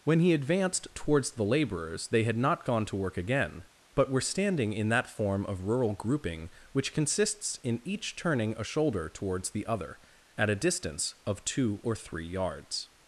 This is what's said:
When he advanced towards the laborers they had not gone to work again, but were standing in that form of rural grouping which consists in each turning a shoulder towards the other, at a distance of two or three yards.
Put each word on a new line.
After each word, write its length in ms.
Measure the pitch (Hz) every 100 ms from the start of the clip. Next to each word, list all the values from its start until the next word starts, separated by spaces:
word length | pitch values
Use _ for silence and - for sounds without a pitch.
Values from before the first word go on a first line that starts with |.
When 160 | - 165
he 140 | 175
advanced 540 | 160 135 185 185 - -
towards 380 | - - 147 123
the 100 | -
laborers 640 | 101 139 135 87 80 82 -
they 160 | 117
had 140 | 113 113
not 280 | 139 170
gone 200 | - 117 104
to 80 |
work 220 | 101 95 -
again, 480 | 90 135 85 78 - _ _
but 160 | - 131
were 120 | 131
standing 520 | - - 202 170 107
in 160 | 104 107
that 200 | 117 -
form 360 | - 104 98
of 200 | 98 95
rural 280 | 95 123 113
grouping 560 | 104 107 147 87 82 82 - -
which 220 | 135 -
consists 680 | - 143 - 214 - - -
in 240 | 123 117
each 300 | - 202 -
turning 400 | - 175 135 110 110
a 60 |
shoulder 480 | 104 156 151 101 82
towards 420 | - 98 92 90
the 160 | 101 -
other, 320 | 113 78 - - - _ -
at 140 | 107
a 120 | 101
distance 540 | 170 - 87 73 - - -
of 160 | 98
two 380 | - - 120 101
or 140 | 120 110
three 300 | - 85 82
yards. 640 | 92 92 73 - - - _